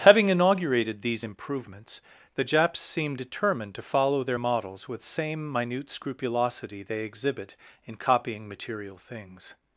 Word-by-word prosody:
Having 205 0 +11
inaugurated 165 - +3
these 115 -1 -1
improvements, 110 -1 -8 0.4
the - - 0
Japs 165 +2 +4
seem 150 -5 -1
determined 125 - -1
to - - -8
follow 135 0 +2
their 125 -1 -1
models 115 -6 -2
with 120 -3 -8
same 155 -1 -2
minute 125 +2 -3
scrupulosity 120 -6 -2
they 110 +3 -5
exhibit 110 +1 -4 0.3
in 110 - -13
copying 120 -3 +1
material 100 -1 -9
things. 95 -2 -12
120 Hz, 135 wpm, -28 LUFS, 110-140 Hz, 0.4 s, Having